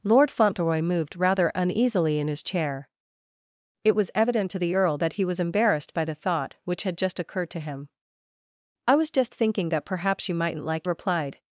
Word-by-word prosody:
Lord 265 +7 +6
Fauntleroy 170 -7 +2
moved 170 -2 -1
rather 185 -1 +2
uneasily 180 -4 +1
in 150 - -2
his 150 0 -3
chair. 145 -7 -3 0.9
It 215 -1 +5
was 210 -4 +1
evident 220 -4 +1
to 190 - -3
the 175 -1 -1
Earl 180 -6 +2
that 165 +1 -1
he 200 - 0
was 180 0 -2
embarrassed 175 -2 +1
by 165 - 0
the 160 0 -4
thought 165 +2 -3
which 180 +3 -3
had 180 -3 -3
just 185 -1 -1
occurred 175 0 -4
to 170 - -6
him. 145 -2 -9 1.0
"I 275 - +8
was 315 0 +1
just 260 -5 +1
thinking 215 -6 0
that 160 -3 -2
perhaps 195 +1 -1
you 180 - -2
mightn't 165 -2 -2
like 160 +2 -3
replied. 170 -5 -2
180 Hz, 190 wpm, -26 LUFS, 160-200 Hz, 1.0 s, I